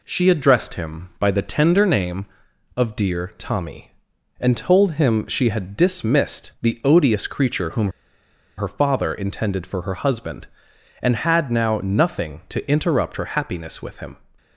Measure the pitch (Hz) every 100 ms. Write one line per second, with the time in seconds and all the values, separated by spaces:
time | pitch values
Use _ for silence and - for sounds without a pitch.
0 | - - 180 165 139 123 - - 82 78
1 | 87 _ 101 98 - - 160 175 208 117
2 | 90 90 98 _ _ _ _ - 117 110
3 | 98 87 90 - - 107 82 - - _
4 | _ _ _ _ 127 120 - 185 202 147
5 | 139 110 - - 120 104 95 104 185 -
6 | 110 143 - - - _ 117 117 139 170
7 | 135 104 - - 131 - 82 113 101 -
8 | _ _ _ _ _ - 101 - 143 131
9 | 85 - 98 - 107 95 - 95 92 92
10 | 139 120 - 64 - - _ _ _ _
11 | 123 113 165 165 139 117 113 110 95 101
12 | 175 - 80 73 - - - 147 175 135
13 | 82 - - - 143 87 80 - 80 -
14 | 71 - _ _ _